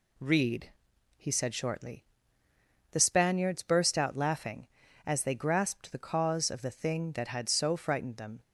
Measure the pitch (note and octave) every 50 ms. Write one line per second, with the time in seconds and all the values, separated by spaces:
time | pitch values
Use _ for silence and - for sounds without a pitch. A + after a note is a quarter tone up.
0 | _ _ _ _ C3+ C3+ D#3+ D#3+ C3 A#2 A#2 B2 - - - _ _ _ _ _
1 | _ _ _ _ - D3 C3 - - B2 A2+ - - B2 G#2+ - - - - -
2 | _ _ _ _ _ _ _ _ _ _ _ _ _ _ _ _ _ _ - D#3+
3 | - - - F3+ F3 F3+ F#3 F#3 F#3 F#3 F3+ - - - E3+ F3 E3+ - - D#3+
4 | C#3+ B2+ - C3+ C#3+ D3+ D#3+ - - A2 G#2+ A#2+ A#2+ _ _ _ - - - -
5 | - D3+ D3+ C3+ - C3+ C3+ A2+ - D3+ E3 F#3 G3+ - - _ - - - C3+
6 | - - - D#3+ D#3+ D#3+ D#3+ E3 D#3+ - - B2+ A#2+ B2+ - - - D#3+ D#3+ D#3+
7 | E3 E3 D3+ A#2+ A#2+ - B2+ B2 A#2 - - - D3+ D3+ E3+ E3+ - - D3 C3
8 | - B2+ A2+ A2 A2 G#2+ A2 A#2+ - _